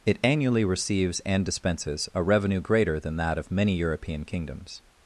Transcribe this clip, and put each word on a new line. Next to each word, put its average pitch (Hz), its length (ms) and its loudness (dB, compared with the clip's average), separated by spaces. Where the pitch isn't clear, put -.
It 104 200 2
annually 123 420 4
receives 92 600 0
and 98 180 2
dispenses - 680 -4
a 92 80 0
revenue 98 360 2
greater 85 400 2
than 80 180 -6
that 82 200 0
of 78 140 -8
many 98 240 2
European 80 500 -4
kingdoms. 82 560 -8